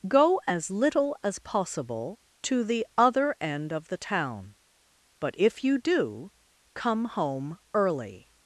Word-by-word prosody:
Go 305 - +6
as 170 +1 -1
little 285 +6 +2
as 200 -2 -1
possible 155 - -4 0.2
to 255 -3 +1
the 230 0 -1
other 265 +5 +5
end 155 0 -4
of 160 0 -6
the 185 - -4
town; 130 - -4 0.6
but - - -3
if 225 - +3
you 270 +1 +4
do, 335 +7 -1 0.4
come 230 -1 0
home 150 - -4
early. 150 - -1
200 Hz, 135 wpm, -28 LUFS, 155-255 Hz, 0.6 s, Go